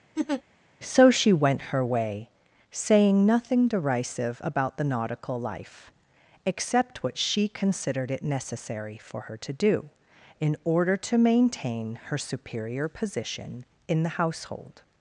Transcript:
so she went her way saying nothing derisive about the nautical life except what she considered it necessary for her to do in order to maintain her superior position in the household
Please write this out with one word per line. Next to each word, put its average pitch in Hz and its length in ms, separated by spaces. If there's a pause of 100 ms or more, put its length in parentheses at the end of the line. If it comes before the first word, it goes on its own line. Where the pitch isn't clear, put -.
(800)
so 262 300
she 220 200
went 143 380
her 131 160
way 113 420 (440)
saying 202 520
nothing 240 440
derisive 127 720
about 139 360
the 151 60
nautical 123 540
life 104 540 (540)
except - 580
what - 160
she 208 300
considered 131 640
it 131 100
necessary 110 800
for 113 200
her 110 160
to - 140
do 156 380 (480)
in 151 260
order 175 340
to - 180
maintain 226 880
her 143 120
superior 123 680
position 123 760 (240)
in 160 140
the 170 180
household - 600 (180)